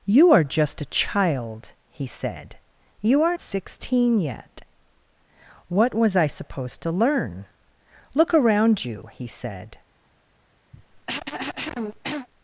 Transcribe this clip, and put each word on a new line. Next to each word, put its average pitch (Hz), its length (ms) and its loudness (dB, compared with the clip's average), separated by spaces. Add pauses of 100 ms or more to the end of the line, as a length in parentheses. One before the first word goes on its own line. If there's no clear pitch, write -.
"You 294 260 6
are 185 120 8
just 151 380 0
a - 140 -8
child," 127 760 -2 (180)
he 135 160 -6
said. 85 480 -8 (460)
"You 262 200 2
are 339 160 0
sixteen 240 800 -2
yet." - 440 -6 (1040)
"What 214 260 2
was 214 220 2
I 170 120 4
supposed - 560 -8
to 165 100 -2
learn?" 175 540 0 (680)
"Look 330 180 2
around 226 520 4
you," 117 280 -8
he 123 140 -10
said. 104 520 -8 (2750)